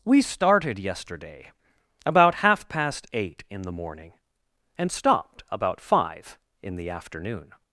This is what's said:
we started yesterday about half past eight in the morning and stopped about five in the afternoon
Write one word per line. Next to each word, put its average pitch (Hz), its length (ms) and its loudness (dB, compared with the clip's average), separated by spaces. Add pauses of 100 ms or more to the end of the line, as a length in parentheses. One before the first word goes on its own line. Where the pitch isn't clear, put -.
we 269 200 6
started 180 560 2
yesterday 82 720 -10 (560)
about 175 340 6
half 208 260 2
past 147 440 -6
eight 98 400 -8
in 98 120 -10
the 90 100 -8
morning 82 400 -12 (640)
and 175 160 -4
stopped - 580 -2
about 95 300 -4
five 85 580 -2 (240)
in 90 140 -8
the 87 120 -8
afternoon 85 640 -10 (200)